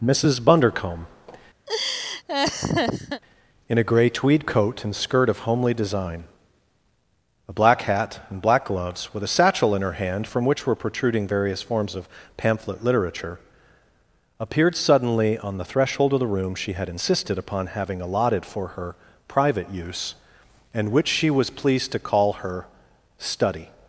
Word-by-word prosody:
Missus 135 +2 +3
Bundercombe, 110 - +4 2.6
in 115 - +1
a 115 - +5
gray 115 +1 +5
tweed 145 +5 +3
coat 110 +2 0
and 105 -1 -4
skirt 130 +4 +2
of 105 - -1
homely 120 +1 +1
design, 95 -6 -4 1.2
a - - -14
black - - +5
hat - - -2
and 95 -2 -11
black 125 +5 +4
gloves, 90 -2 -5
with 105 -1 -6
a - - -4
satchel 180 - +4
in 95 - -1
her 95 -2 -3
hand, 100 +3 -4
from 120 +3 -2
which 140 +2 +1
were - - +2
protruding 115 -5 -1
various 100 -1 -1
forms 105 -1 -3
of 95 - -10 0.3
pamphlet 110 -1 -2
literature, 120 -9 -1 1.0
appeared 170 +3 +2
suddenly 120 -9 +3
on 100 -2 -8
the 90 - -6
threshold 135 +4 +1
of 135 - +3
the 125 - 0
room 95 -3 -3
she 100 - -4
had 95 -1 -6
insisted 100 - -1
upon 95 0 -5
having 95 -2 -6
allotted 100 +7 0
for 95 -4 -7
her 90 -1 -10 0.3
private 140 -10 +1
use, 90 -1 -7 0.6
and 105 -2 -2
which 150 +5 +3
she 160 -1 +3
was 135 -4 +2
pleased 135 -1 0
to - - -2
call 105 0 +2
her 90 -2 -8 0.5
study. - - -2
110 Hz, 150 wpm, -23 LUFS, 95-130 Hz, 2.6 s, a